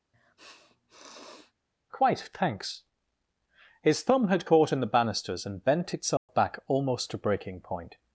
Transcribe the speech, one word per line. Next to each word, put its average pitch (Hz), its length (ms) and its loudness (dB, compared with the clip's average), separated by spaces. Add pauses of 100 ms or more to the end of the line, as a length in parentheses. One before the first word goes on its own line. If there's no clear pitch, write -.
(1900)
"Quite, 254 300 2 (120)
thanks," - 520 -4 (960)
His 156 200 2
thumb 247 260 4
had 185 180 0
caught 156 300 4
in 135 80 0
the 113 100 -2
banisters 107 540 0
and 98 180 -10
bent 160 320 0
itself - 400 -4
back 104 320 2
almost 135 460 0
to 107 60 -6
breaking 98 420 -2
point. - 380 -10 (180)